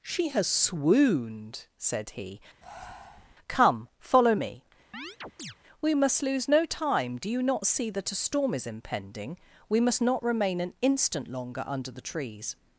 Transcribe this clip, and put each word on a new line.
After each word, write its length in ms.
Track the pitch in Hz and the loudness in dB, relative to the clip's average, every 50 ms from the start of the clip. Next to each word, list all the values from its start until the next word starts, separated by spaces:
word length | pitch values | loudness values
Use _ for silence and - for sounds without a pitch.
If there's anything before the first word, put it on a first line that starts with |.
| _ | _
"She 260 | - - - 349 294 | -6 -2 -2 -2 0
has 180 | 269 233 185 | 0 0 0
swooned," 1200 | - - - - - 180 160 139 156 202 269 294 262 185 135 117 113 110 110 107 110 113 - - _ _ | 2 0 0 0 0 0 0 4 6 6 8 6 6 4 2 0 -4 -8 -10 -12 -14 -14 -16 -18 _ _
said 400 | _ - - 127 107 107 - - | _ -4 -4 -4 -4 -6 -8 -10
he. 240 | - 98 92 98 104 - - - _ - - - - - - - - - - - - - - - - _ - | -10 -10 -10 -10 -14 -18 -20 -20 _ -20 -18 -16 -16 -16 -16 -16 -18 -20 -20 -20 -20 -20 -20 -20 -20 _ -6
"Come, 400 | - - 254 185 127 110 113 - _ _ | 2 6 6 6 6 2 -8 -14 _ _
follow 380 | - - - 254 240 233 220 | -2 6 6 6 8 6 4
me. 320 | 170 127 98 - 123 _ _ _ _ _ _ - 240 285 349 427 _ - - _ - 269 170 - _ _ - - _ | 2 0 -4 -6 -12 _ _ _ _ _ _ -16 -14 -14 -14 -14 _ -16 -18 _ -14 -16 -16 -16 _ _ -20 -12 _
We 140 | - 311 311 | 0 0 2
must 260 | 277 277 269 - - | 4 2 2 2 0
lose 260 | 285 269 269 269 247 | 0 0 0 0 2
no 200 | - 285 311 330 | 4 4 4 4
time; 500 | - - - 320 294 233 160 127 123 123 | 2 -4 -4 0 2 2 2 0 -2 -6
do 100 | 127 - | -6 -4
you 140 | 202 233 254 | -4 -2 0
not 240 | 254 262 262 - 196 | 2 0 0 0 0
see 240 | - - - 226 220 | -2 0 0 -2 -2
that 220 | 196 196 190 - | -2 -4 -4 -4
a 40 | 196 | -6
storm 380 | - - - - 285 285 262 170 | -6 -6 -2 0 0 0 0 0
is 140 | 127 - | -2 -4
impending? 720 | 120 107 110 - - - 104 98 98 104 110 104 123 175 - - _ - - - | -6 -10 -10 -8 -6 -6 -6 -6 -8 -10 -10 -8 -8 -10 -12 -16 _ -20 -20 -6
We 140 | _ 214 226 | _ 2 2
must 220 | 240 247 233 - 233 | 4 2 2 2 2
not 200 | 247 262 - - | 2 0 0 0
remain 380 | 240 233 226 208 190 180 175 | -2 0 2 0 0 0 0
an 140 | 175 180 - _ - | -2 -4 -4 _ 2
instant 440 | 269 277 262 - - - 151 123 | 2 2 2 0 -2 -2 -4 -6
longer 360 | - 123 127 123 123 123 131 110 | -6 -8 -8 -8 -6 -6 -8 -4
under 260 | - 139 135 123 135 | -4 -4 -4 -4 -6
the 120 | 113 - - | -10 -10 -12
trees." 520 | - - 165 143 117 107 104 110 - - _ _ _ _ | -8 -6 -6 -6 -6 -8 -10 -10 -10 -10 _ _ _ _